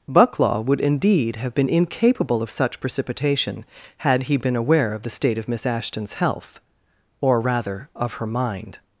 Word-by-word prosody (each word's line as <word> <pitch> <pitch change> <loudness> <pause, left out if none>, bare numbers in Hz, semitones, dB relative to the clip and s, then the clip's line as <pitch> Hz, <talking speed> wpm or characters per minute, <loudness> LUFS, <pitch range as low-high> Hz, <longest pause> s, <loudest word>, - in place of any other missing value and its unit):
Bucklaw 110 +1 +4
would 140 +2 +2
indeed 145 - +2
have 125 +1 -5
been 135 0 +2
incapable 175 - +2
of 115 - -4
such 130 +1 -2
precipitation, 135 +2 -2 0.3
had 130 0 +2
he 140 +2 +1
been 125 -1 -1
aware 120 -1 +2
of 110 0 -8
the 120 - -5
state 110 0 0
of 110 - -6
Miss 120 -1 -4
Ashton's 115 -3 -3
health, - - -3 0.6
or 130 -3 +4
rather 120 0 -3
of 120 0 -4
her 115 -2 -6
mind. 115 -4 -4
125 Hz, 165 wpm, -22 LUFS, 115-140 Hz, 0.6 s, Bucklaw